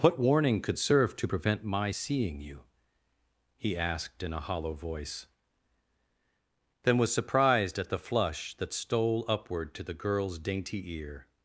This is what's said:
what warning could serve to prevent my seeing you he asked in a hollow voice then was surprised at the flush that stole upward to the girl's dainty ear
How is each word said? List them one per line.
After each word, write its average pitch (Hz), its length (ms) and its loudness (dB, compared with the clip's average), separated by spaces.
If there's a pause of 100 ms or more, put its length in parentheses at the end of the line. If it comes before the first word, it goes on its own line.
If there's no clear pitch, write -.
what - 160 6
warning 131 460 4
could 95 160 -2
serve 139 380 4
to - 100 -2
prevent 101 400 0
my 101 260 0
seeing 98 540 -2
you 71 220 -14 (920)
he 95 220 -2
asked 85 440 -4
in 82 120 -4
a 78 80 -4
hollow 80 320 -4
voice 76 520 -8 (1600)
then 123 160 4
was 117 160 2
surprised 120 640 2
at 95 100 -4
the 95 100 -2
flush 95 600 -2
that - 160 -4
stole 113 520 0
upward 87 500 -4
to 95 80 -10
the 87 100 -6
girl's 98 440 -2
dainty 92 540 -6
ear 73 360 -10 (160)